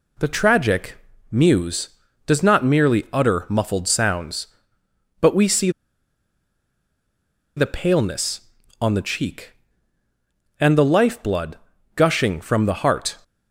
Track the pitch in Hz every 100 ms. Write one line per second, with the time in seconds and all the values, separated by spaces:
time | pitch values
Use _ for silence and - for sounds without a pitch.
0 | _ - 151 - 208 233 120 92 - -
1 | - - _ 110 170 107 85 - - _
2 | _ _ - 151 196 202 127 147 147 113
3 | - 131 127 90 - 107 104 95 90 -
4 | 110 87 80 - - _ _ _ _ _
5 | _ _ 160 180 202 - 190 - _ _
6 | _ _ _ _ _ _ _ _ _ _
7 | _ _ _ _ _ 147 139 - 180 180
8 | 101 - - - _ _ _ _ 113 101
9 | - - 107 - - _ _ _ _ _
10 | _ _ _ _ _ _ 147 151 139 180
11 | 233 233 107 90 80 - _ _ _ -
12 | 160 - 117 82 - 113 104 90 143 78
13 | - - _ _ _